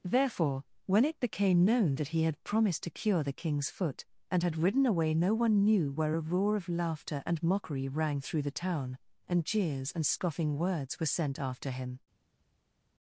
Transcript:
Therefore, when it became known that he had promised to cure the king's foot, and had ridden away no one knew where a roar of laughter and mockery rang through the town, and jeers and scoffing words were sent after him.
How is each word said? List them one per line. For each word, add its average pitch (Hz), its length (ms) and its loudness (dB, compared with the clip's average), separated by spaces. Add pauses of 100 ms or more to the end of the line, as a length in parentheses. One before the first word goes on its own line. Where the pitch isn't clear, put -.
Therefore, 180 600 0 (240)
when 208 180 4
it 311 140 -4
became 185 460 4
known 202 300 2
that 143 140 -2
he 165 140 0
had 160 200 -2
promised 214 400 0
to - 60 -6
cure 190 320 0
the 139 120 -2
king's 147 360 -2
foot, - 360 -4 (260)
and 175 120 2
had 165 160 0
ridden 214 300 2
away 165 260 2
no 180 220 2
one 220 300 2
knew 190 260 2
where 156 260 0
a 165 60 0
roar 185 360 0
of 190 120 -6
laughter 165 560 -4
and 170 180 -2
mockery 160 460 0
rang 147 320 0
through 151 220 -2
the 143 80 -2
town, 139 480 -4 (280)
and 175 200 0
jeers 147 480 -2
and 160 100 -2
scoffing 151 540 -2
words 165 400 -2
were 160 80 -2
sent 143 320 -2
after 131 320 -4
him. 127 300 -6 (1080)